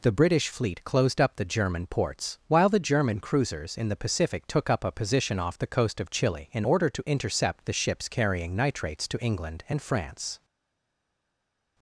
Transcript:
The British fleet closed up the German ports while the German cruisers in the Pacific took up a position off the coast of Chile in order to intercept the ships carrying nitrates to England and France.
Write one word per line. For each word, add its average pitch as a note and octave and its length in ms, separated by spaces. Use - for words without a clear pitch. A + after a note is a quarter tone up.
The B2 80
British D#3 380
fleet G2+ 340
closed C3 380
up C3+ 140
the G2+ 100
German F2+ 400
ports - 640
while E3+ 220
the G#3 100
German C#3 400
cruisers F#2 580
in A2+ 120
the G#2 60
Pacific - 520
took - 200
up A#2+ 160
a F#2+ 80
position A2+ 460
off F2 220
the - 80
coast - 320
of G2 100
Chile D#2 420
in G#2+ 140
order D#3+ 260
to - 160
intercept A#2+ 600
the G#2+ 80
ships - 340
carrying F#2 480
nitrates G#2+ 540
to B2 100
England E2+ 500
and D3 120
France. - 580